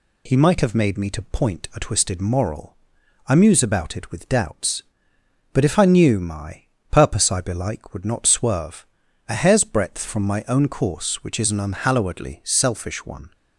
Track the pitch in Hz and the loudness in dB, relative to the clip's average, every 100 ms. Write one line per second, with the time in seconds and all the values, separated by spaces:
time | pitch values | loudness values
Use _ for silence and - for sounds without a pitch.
0 | _ _ - 131 156 175 127 107 104 98 | _ _ 0 4 4 4 0 0 -2 -2
1 | 98 - - - 127 82 - - - 104 | -6 -6 -8 -4 -2 -4 -12 -12 -6 -4
2 | - 87 98 131 101 76 - _ _ _ | -4 -4 -2 0 -2 -6 -14 _ _ _
3 | _ _ - 143 214 190 113 98 76 - | _ _ 2 6 6 6 2 -2 -4 -12
4 | - 87 - 127 92 - - - _ _ | -12 -16 -2 -2 -2 -6 -6 -6 _ _
5 | _ _ _ _ _ 131 143 - 190 180 | _ _ _ _ _ 0 2 4 6 8
6 | 160 101 87 78 76 - _ _ _ 147 | 6 4 -2 -10 -14 -16 _ _ _ 4
7 | 151 104 - 92 92 87 92 117 - - | 4 2 0 -2 -4 -6 -6 -8 -12 -10
8 | 101 117 - - 120 90 76 - _ _ | -6 -4 0 0 0 -2 -6 -16 _ _
9 | _ _ - 110 175 214 - 110 92 - | _ _ -10 0 4 4 2 -2 -2 -6
10 | - 113 101 101 - 127 143 - 107 78 | -8 -4 -2 -4 -2 0 0 -2 -6 -4
11 | - - - - 104 104 101 95 131 131 | -8 -8 -8 -4 -2 -2 -6 -4 -2 0
12 | 92 - 65 71 - - 131 110 - - | -2 -8 -14 -14 -4 0 0 -2 -10 -12
13 | - - 76 _ _ | -12 -16 -18 _ _